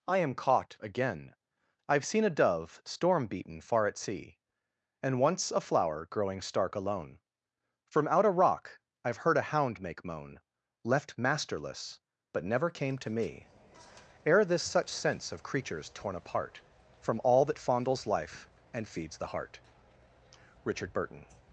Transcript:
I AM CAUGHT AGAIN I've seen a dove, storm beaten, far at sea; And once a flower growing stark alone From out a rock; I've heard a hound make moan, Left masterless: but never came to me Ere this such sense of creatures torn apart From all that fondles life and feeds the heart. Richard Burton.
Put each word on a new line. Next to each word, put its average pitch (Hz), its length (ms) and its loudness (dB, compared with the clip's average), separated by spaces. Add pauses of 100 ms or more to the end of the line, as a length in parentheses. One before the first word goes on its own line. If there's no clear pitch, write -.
I 180 100 4
AM 156 160 2
CAUGHT 120 460 2
AGAIN 101 560 -4 (520)
I've 147 200 2
seen 220 160 2
a 208 80 4
dove, 95 540 2
storm 170 420 2
beaten, 85 340 -8
far 110 240 2
at - 140 -2
sea; 80 400 -8 (640)
And 135 160 0
once 160 320 2
a 196 100 0
flower 82 460 0
growing 95 340 -2
stark 95 360 -2
alone 95 420 -4 (720)
From 151 160 2
out 170 180 4
a 208 60 6
rock; 165 480 2 (240)
I've 120 240 -2
heard 160 100 6
a 120 140 0
hound 131 300 0
make 87 240 -10
moan, 71 360 -10 (440)
Left 123 340 0
masterless: 117 800 -4 (340)
but 82 120 -2
never 131 260 0
came 135 280 -4
to 113 120 -8
me 110 380 -6 (760)
Ere 190 200 6
this 170 180 0
such - 260 0
sense - 440 -4
of 87 100 -12
creatures 87 460 -4
torn - 260 -8
apart - 460 -6 (400)
From 117 240 -2
all 127 220 6
that 151 120 -4
fondles 127 480 0
life 87 420 -2 (240)
and 110 140 -6
feeds - 320 -10
the - 160 -8
heart. 73 240 -8 (1040)
Richard 101 300 -4
Burton. 73 340 -4 (260)